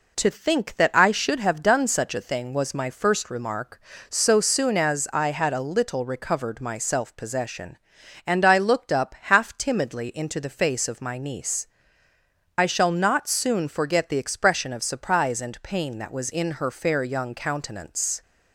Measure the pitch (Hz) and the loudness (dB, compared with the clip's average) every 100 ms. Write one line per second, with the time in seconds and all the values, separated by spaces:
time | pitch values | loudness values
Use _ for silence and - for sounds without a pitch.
0 | _ - 208 - - 320 - - 160 - | _ 0 0 0 0 0 -2 2 4 6
1 | 190 214 - - 196 156 196 254 262 - | 6 4 -2 0 0 2 2 4 2 0
2 | 127 107 - 123 123 139 135 139 127 - | -2 -6 -4 -6 -2 -2 -2 -2 -6 0
3 | 208 208 - 120 117 107 120 - - - | 2 2 -2 -6 -4 -4 -6 -14 -20 -20
4 | - - - 214 202 - 262 196 156 147 | -8 0 4 4 4 0 2 2 2 0
5 | 147 151 151 147 156 131 135 190 240 131 | -2 -2 -2 0 0 0 -2 -2 0 -2
6 | 123 131 - 156 120 110 123 110 - 139 | -4 -6 -4 -2 -2 -6 -8 -6 -2 -2
7 | 113 - 110 127 117 - 90 - _ _ | -4 -10 -6 -4 -6 -8 -14 -16 _ _
8 | - - - 180 190 190 202 254 - 139 | -20 -12 -2 4 6 6 4 0 2 0
9 | 131 - - 202 226 - - 233 123 120 | 0 -6 4 4 4 -6 -2 0 -2 -4
10 | 120 151 156 156 139 - 165 127 - 117 | -8 -6 -6 -6 -8 -2 0 0 -4 -6
11 | 127 123 139 120 - - - _ _ _ | -8 -8 -8 -8 -6 -6 -8 _ _ _
12 | _ _ _ _ _ - 180 - 180 175 | _ _ _ _ _ 0 0 4 2 4
13 | 190 262 - - 254 214 151 - 151 170 | 2 2 0 -2 0 0 -2 -2 0 0
14 | - 139 - - 196 170 131 120 - 135 | 2 -2 -2 2 2 2 -6 -6 -6 -8
15 | - 180 139 117 123 117 - 190 147 110 | 0 2 2 -2 -6 -10 -6 -4 -4 -6
16 | 107 135 123 170 170 147 135 - 170 147 | -8 -6 -6 -4 -4 -2 -6 -2 0 0
17 | 127 135 123 120 156 147 - 104 80 - | 0 -4 -6 -6 -4 -4 -6 -12 -10 -6
18 | - - _ _ _ | -4 -6 _ _ _